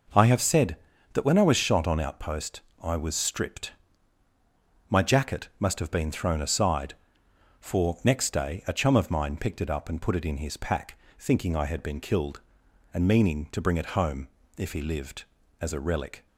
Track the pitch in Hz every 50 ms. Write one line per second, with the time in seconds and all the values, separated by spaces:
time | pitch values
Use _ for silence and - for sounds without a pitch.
0 | _ - - 104 107 117 123 123 - - - 160 131 90 85 - - _ _ _
1 | _ _ _ - - 139 165 202 208 165 - - - - 117 85 78 87 80 78
2 | 76 69 - _ - - 76 78 - - - - _ _ _ _ - 82 85 82
3 | 76 80 - - - - - - - - _ - - - - _ _ _ _ _
4 | _ _ _ _ _ _ _ _ _ _ _ _ _ _ _ _ _ _ 104 95
5 | 90 - 131 135 131 - - 78 - - _ _ 104 95 - - 87 78 - 87
6 | 78 78 73 - - 90 82 78 73 - - - 107 92 80 71 71 71 - _
7 | _ _ _ _ _ _ _ _ _ _ _ _ - - - 95 87 85 85 -
8 | - 123 135 127 - - - 80 69 71 78 - - - 87 - - 135 139 113
9 | 87 - 85 78 73 73 73 73 - 113 - - 101 76 76 71 - - 82 78
10 | - - 90 87 73 80 73 67 78 71 - - - - 92 76 - - - _
11 | _ - _ _ - - 135 - - 90 82 76 73 69 80 73 - 80 73 71
12 | - - 113 90 73 73 67 - _ _ _ _ _ _ _ _ _ _ - 92
13 | 87 92 107 117 110 90 76 76 76 - - 104 85 92 87 82 80 - - 101
14 | 90 78 69 67 67 - _ _ _ _ _ - - - - 82 71 78 82 73
15 | 65 67 - - - _ _ _ _ _ _ _ - 78 80 71 67 82 82 78
16 | 65 - - - _ _ _